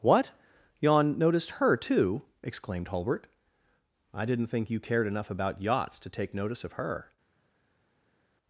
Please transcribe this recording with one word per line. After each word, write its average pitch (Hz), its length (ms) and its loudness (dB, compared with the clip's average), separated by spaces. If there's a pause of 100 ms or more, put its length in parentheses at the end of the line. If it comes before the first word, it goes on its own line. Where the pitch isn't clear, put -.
What, 180 280 6 (480)
yon 151 400 4
noticed 165 320 2
her 220 260 2
too?" 131 460 0 (200)
exclaimed 90 440 -6
Hulbert." 92 400 -4 (840)
I 107 120 -4
didn't 117 220 -2
think 113 200 -2
you 110 120 -2
cared 117 260 0
enough 104 240 -4
about 95 320 -4
yachts 107 380 -2
to - 100 -14
take 101 240 -6
notice 104 300 -6
of 104 100 -12
her. - 380 -8 (1400)